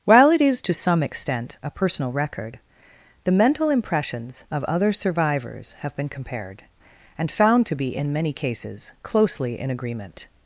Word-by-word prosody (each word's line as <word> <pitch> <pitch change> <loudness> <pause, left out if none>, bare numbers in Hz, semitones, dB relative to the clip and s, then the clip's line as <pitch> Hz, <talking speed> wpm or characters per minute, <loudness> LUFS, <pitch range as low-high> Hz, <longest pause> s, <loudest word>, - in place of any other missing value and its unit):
While 250 +8 +9
it 330 -1 +3
is 270 -3 +5
to 180 - 0
some 170 -1 +5
extent 130 -3 -3
a 150 - -7
personal 160 -6 -2
record, 140 -5 -5 0.7
the 185 - 0
mental 275 +11 +3
impressions 150 - -2
of 150 -2 -4
other 185 +6 +1
survivors 150 - -2
have 145 -3 -7
been 140 +1 -5
compared 120 -8 -10 0.6
and 165 -2 -3
found 225 +2 +4
to 160 - -2
be 135 -3 -5
in 145 +1 -3
many 155 0 -2
cases 120 -7 -1
closely 155 - 0
in 135 - -5
agreement. 120 -8 -7
150 Hz, 160 wpm, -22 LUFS, 125-200 Hz, 0.7 s, While